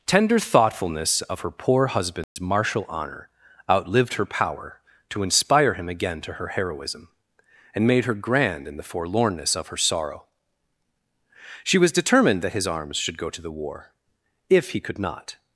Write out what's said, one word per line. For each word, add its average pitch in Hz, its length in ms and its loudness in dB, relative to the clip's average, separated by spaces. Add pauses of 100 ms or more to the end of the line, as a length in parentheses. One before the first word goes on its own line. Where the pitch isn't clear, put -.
Tender 214 340 4
thoughtfulness 87 800 2
of - 200 -8
her 87 100 -6
poor 131 360 2
husband's 90 540 -6
martial 98 480 0
honor 73 400 -8 (400)
outlived 95 460 2
her 104 100 0
power 76 560 -4 (280)
to 104 140 -4
inspire 123 520 4
him 87 120 -8
again 87 340 -4
to - 120 -12
her - 160 -8
heroism, 78 600 -6 (680)
and 107 120 4
made 127 180 4
her 123 80 -2
grand 101 540 -2
in 73 100 -10
the 78 60 -12
forlornness 90 720 -2
of - 120 -6
her 87 100 -10
sorrow. 78 480 -2 (1400)
She - 140 2
was 175 140 6
determined 170 500 4
that 90 120 -2
his 92 140 -2
arms 78 300 -6
should 85 200 -4
go 82 120 -6
to - 120 -12
the 82 100 -10
war, 76 400 -10 (580)
if 180 220 4
he 110 80 -4
could - 200 -8
not. - 380 -8 (180)